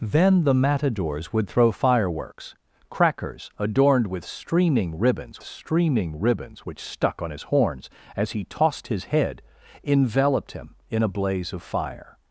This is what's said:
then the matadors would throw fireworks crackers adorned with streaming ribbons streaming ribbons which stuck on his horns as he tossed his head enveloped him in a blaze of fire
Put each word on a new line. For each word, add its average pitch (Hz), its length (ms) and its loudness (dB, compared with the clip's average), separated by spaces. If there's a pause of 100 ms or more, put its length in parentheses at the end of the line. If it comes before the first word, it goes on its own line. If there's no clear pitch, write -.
then 170 420 4
the 135 100 4
matadors 117 760 0
would 107 160 0
throw 120 240 4
fireworks 101 840 0 (340)
crackers - 680 -2
adorned 123 480 4
with 90 180 -4
streaming 131 720 0
ribbons 117 460 -2
streaming 127 760 0
ribbons 113 480 -2
which - 180 -10
stuck - 380 -4
on 85 100 -6
his 73 120 -10
horns 95 460 0 (280)
as 107 140 -2
he 107 120 -6
tossed - 460 -2
his 113 160 -2
head 95 360 -2 (440)
enveloped 135 640 2
him - 240 -12 (160)
in 113 100 0
a 110 60 2
blaze 98 480 -2
of 87 80 -8
fire - 560 -6 (120)